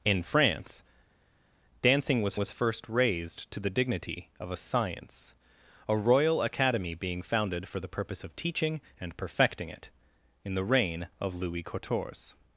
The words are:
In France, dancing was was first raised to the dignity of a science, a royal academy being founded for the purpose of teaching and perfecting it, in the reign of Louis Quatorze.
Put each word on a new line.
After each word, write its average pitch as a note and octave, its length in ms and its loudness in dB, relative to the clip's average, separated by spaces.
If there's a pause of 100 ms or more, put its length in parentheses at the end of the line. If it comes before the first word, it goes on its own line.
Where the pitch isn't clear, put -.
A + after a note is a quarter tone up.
In F#2+ 200 4
France, - 640 2 (960)
dancing C3 400 4
was G2+ 140 0
was G2+ 140 0
first - 400 -2
raised A2 640 0
to G#2+ 100 -6
the G2+ 80 -2
dignity G2 640 -2 (100)
of F2+ 100 -6
a F2+ 60 -2
science, - 800 -4 (520)
a A2 80 0
royal C3 480 4
academy A2+ 520 0
being F2+ 260 -4
founded F#2 480 0
for G2 100 -4
the F2+ 160 -6
purpose G2 300 -4
of - 120 -12
teaching D#3+ 440 -2 (180)
and F2 200 -6
perfecting F#2 500 2
it, - 220 -12 (540)
in F#2+ 100 -2
the F#2+ 100 2
reign F2+ 440 2 (120)
of F#2+ 140 0
Louis F2 280 -2
Quatorze. - 720 -6 (220)